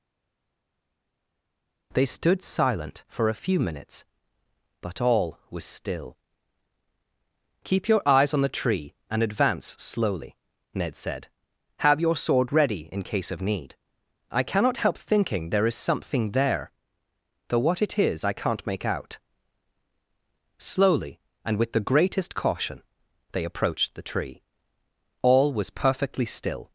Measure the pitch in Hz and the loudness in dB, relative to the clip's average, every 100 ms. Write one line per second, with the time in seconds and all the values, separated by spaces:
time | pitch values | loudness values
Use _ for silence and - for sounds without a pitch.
0 | _ _ _ _ _ _ _ _ _ _ | _ _ _ _ _ _ _ _ _ _
1 | _ _ _ _ _ _ _ _ _ - | _ _ _ _ _ _ _ _ _ 0
2 | 131 - 165 190 - - 135 98 76 - | 0 2 2 2 0 0 0 0 -6 -12
3 | _ - 110 110 - 185 95 73 - - | _ 0 0 0 0 0 0 -2 -6 -8
4 | - _ _ _ _ _ _ _ 92 - | -8 _ _ _ _ _ _ _ -8 0
5 | 123 113 85 - _ 87 - - - 85 | 2 2 0 -6 _ -8 -6 -6 -4 -6
6 | 65 - _ _ _ _ _ _ _ _ | -8 -16 _ _ _ _ _ _ _ _
7 | _ _ _ _ _ _ - 190 - 220 | _ _ _ _ _ _ -2 0 2 2
8 | 143 135 143 143 135 - 131 98 73 _ | 4 4 4 2 0 0 0 0 -4 _
9 | _ 110 113 107 139 85 - - - - | _ 0 0 2 0 0 -6 -4 -6 -2
10 | 110 92 62 _ _ _ _ 98 85 - | -2 -2 -8 _ _ _ _ -4 -4 -2
11 | - 67 - _ _ _ _ - 147 147 | -4 -6 -12 _ _ _ _ 0 2 4
12 | 165 156 - 131 123 147 143 95 76 101 | 2 0 2 2 4 2 2 -2 -6 -8
13 | 92 101 - 87 95 98 69 - _ _ | -4 -4 -4 -4 -2 -4 -6 -20 _ _
14 | _ _ _ 123 131 190 247 - 208 - | _ _ _ -4 0 2 2 2 -2 -2
15 | - 208 196 95 82 104 110 - - 143 | 0 0 2 -2 0 0 2 0 0 -2
16 | - 135 107 120 139 85 69 _ _ _ | -2 -2 0 0 0 -2 -6 _ _ _
17 | _ _ _ _ _ 120 135 175 208 - | _ _ _ _ _ 0 2 0 0 2
18 | 151 87 104 101 135 110 - 98 117 85 | 0 2 -2 0 -2 -2 -4 -4 -2 -4
19 | - - _ _ _ _ _ _ _ _ | -6 -16 _ _ _ _ _ _ _ _
20 | _ _ _ _ _ _ - - 196 143 | _ _ _ _ _ _ -4 4 4 4
21 | 73 - _ _ - 107 117 117 101 135 | -2 -12 _ _ -4 0 2 0 2 2
22 | 185 - - - 113 85 - 65 _ _ | 4 0 -4 -2 -2 -2 -6 -8 _ _
23 | _ _ _ 95 85 - 95 80 - - | _ _ _ -4 -4 0 -2 0 -4 -4
24 | - 98 69 64 _ _ _ _ _ _ | -6 -4 -4 -10 _ _ _ _ _ _
25 | _ _ 127 131 143 120 98 - 135 135 | _ _ 4 4 4 0 -4 0 0 2
26 | 139 - 120 - 92 67 60 | -4 -2 -2 0 -2 -6 -8